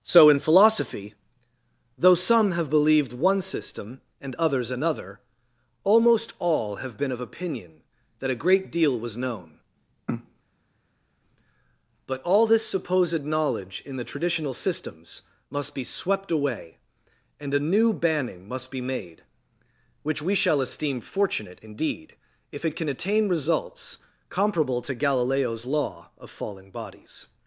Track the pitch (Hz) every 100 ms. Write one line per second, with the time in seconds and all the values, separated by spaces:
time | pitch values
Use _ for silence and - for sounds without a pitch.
0 | - 175 151 143 156 170 214 - 135 110
1 | 101 _ _ _ _ _ _ _ _ -
2 | 175 175 - 233 208 175 151 151 151 156
3 | 131 120 175 196 - 123 - - 104 131
4 | _ _ 139 131 160 135 117 127 160 120
5 | 95 101 _ _ _ _ _ _ 196 226
6 | 233 226 - - 175 147 107 101 123 104
7 | 139 120 117 - 180 131 87 78 _ _
8 | _ _ 135 120 160 190 127 165 156 123
9 | 117 107 127 107 82 78 _ _ _ _
10 | - 117 - _ _ _ _ _ _ _
11 | _ _ _ _ _ _ _ _ _ _
12 | - 131 175 202 226 220 - 190 - 185
13 | 175 160 143 156 151 113 92 - 147 131
14 | 117 143 170 - 147 123 190 165 - 82
15 | 82 - _ _ _ 143 139 143 120 -
16 | 175 190 190 160 139 107 82 _ _ _
17 | _ _ _ _ 147 143 147 202 226 165
18 | 160 156 123 90 98 127 - 131 127 127
19 | 90 82 _ _ _ _ _ _ _ _
20 | 151 156 156 202 190 147 127 - 151 127
21 | - 196 196 - 101 92 107 107 156 98
22 | 78 _ _ _ _ 147 165 160 156 131
23 | 185 214 208 170 147 151 90 - - -
24 | _ _ _ - 214 175 135 123 - 123
25 | 143 135 123 135 123 113 120 151 120 85
26 | - _ 117 - 117 98 95 117 104 95
27 | - - - _